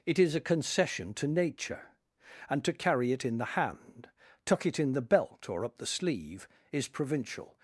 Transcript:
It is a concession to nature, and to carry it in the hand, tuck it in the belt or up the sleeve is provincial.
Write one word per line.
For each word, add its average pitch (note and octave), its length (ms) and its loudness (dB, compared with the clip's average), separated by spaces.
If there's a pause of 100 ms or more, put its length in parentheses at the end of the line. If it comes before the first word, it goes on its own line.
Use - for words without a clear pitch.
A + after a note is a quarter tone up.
It E3 120 2
is F3 160 6
a D#3+ 80 0
concession D3 720 0
to C#3+ 120 -2
nature, - 640 -2 (580)
and C#3 160 -2
to E3+ 80 2
carry B2+ 380 2
it C3 120 -2
in A#2 140 0
the A#2 80 -2
hand, - 640 -4 (360)
tuck - 200 2
it E3+ 140 0
in C#3 140 2
the C3+ 80 0
belt - 480 2
or F#2 140 -2
up A#2+ 140 -6
the - 80 -10
sleeve F#2 640 -4 (240)
is C#3+ 160 -4
provincial. - 760 -6